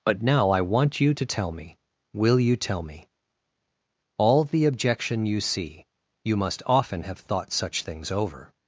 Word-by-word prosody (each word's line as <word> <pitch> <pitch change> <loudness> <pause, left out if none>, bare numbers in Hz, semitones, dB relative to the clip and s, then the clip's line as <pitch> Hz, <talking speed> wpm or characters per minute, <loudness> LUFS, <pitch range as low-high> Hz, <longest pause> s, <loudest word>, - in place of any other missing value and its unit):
"But 110 -2 +1
now 130 -3 +4
I 95 -1 +3
want 125 +11 +1
you 145 +1 +4
to 145 -2 -2
tell 105 -8 -3
me 80 0 -14 0.4
will 115 +4 +4
you 125 0 +3
tell 95 -5 -4
me? 75 0 -16 1.1
all 125 +8 +5
the 155 +1 +1
objection 120 -4 0
you 105 0 -1
see. 85 -6 -4 0.4
You 110 -1 +1
must 95 -4 -2
often 125 -9 +2
have 95 +1 -9
thought - - -5
such - - -1
things 80 +1 -9
over." 100 -2 -5
110 Hz, 175 wpm, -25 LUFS, 95-125 Hz, 1.1 s, all